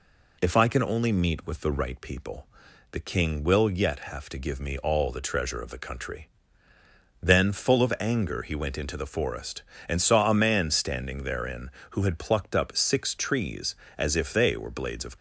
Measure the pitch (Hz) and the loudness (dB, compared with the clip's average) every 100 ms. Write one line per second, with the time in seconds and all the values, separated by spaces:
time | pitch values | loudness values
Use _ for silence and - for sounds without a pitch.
0 | _ _ _ _ 92 113 117 135 120 113 | _ _ _ _ 4 6 6 4 2 2
1 | 117 98 87 80 - 78 78 71 65 62 | 2 4 2 0 -4 -2 -2 0 -4 -6
2 | - 65 - - - - - - - - | -8 -8 -8 -10 -14 -20 -20 -20 -10 -10
3 | - 95 80 78 76 98 110 87 90 71 | -2 0 2 2 4 6 4 2 0 0
4 | - 67 - 67 71 69 69 69 76 76 | -8 -10 -8 -6 -4 -4 -4 -4 0 2
5 | 69 62 - 69 62 60 57 58 - 58 | 0 -2 -4 -2 -2 -6 -8 -10 -10 -10
6 | - - - _ _ _ _ - - - | -10 -12 -14 _ _ _ _ -20 -20 -20
7 | _ _ 85 92 98 101 - 127 123 - | _ _ 4 6 6 0 4 4 4 0
8 | 107 117 95 58 - 73 73 69 69 69 | 0 0 0 -4 -4 -4 -4 -4 -8 -6
9 | 67 - 67 58 - - - - - 87 | -6 -2 -4 -4 -10 -12 -16 -18 -4 0
10 | - 113 104 107 110 107 80 - - 65 | 4 6 6 4 4 2 2 0 -2 -4
11 | 65 69 65 62 62 60 65 - - - | -4 -6 -4 -4 -6 -8 -12 -14 -8 0
12 | 98 82 - 110 - 87 - - - 135 | 0 -2 0 0 2 -2 -2 -2 0 0
13 | - - - 135 73 52 - - - - | -2 -6 -2 -2 -2 -6 -8 -10 -18 -4
14 | 73 69 73 107 117 53 55 - 64 58 | 0 0 0 2 2 0 -6 -6 -6 -6
15 | 60 - | -10 -12